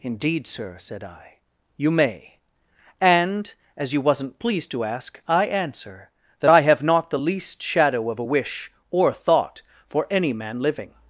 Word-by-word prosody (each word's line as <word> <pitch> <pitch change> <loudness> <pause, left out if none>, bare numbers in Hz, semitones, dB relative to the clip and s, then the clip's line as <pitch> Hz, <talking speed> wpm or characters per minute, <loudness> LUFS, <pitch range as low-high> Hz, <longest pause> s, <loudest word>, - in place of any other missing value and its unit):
Indeed, 130 +3 -3
sir, 90 -4 -3
said - - -5
I, - - -18 0.4
you 150 +2 +1
may; 135 - -1 0.6
and, 185 +3 +3 0.2
as 145 -1 -4
you 145 - +1
wasn't 135 -2 0
pleased 215 -9 -2
to 125 -4 -4
ask, 120 +3 -5
I 170 +4 +3
answer, 110 - -4 0.3
that - - +4
I 165 +1 +10
have 150 0 +4
not 165 +1 +2
the - - -1
least 170 +6 -2
shadow 135 -9 +2
of 115 - -10
a - - -4
wish, 135 +2 -2 0.2
or - - +3
thought, - - +1 0.3
for 155 +2 -2
any 185 -8 0
man 110 +1 -8
living. 150 +3 -4
150 Hz, 170 wpm, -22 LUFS, 120-165 Hz, 0.6 s, I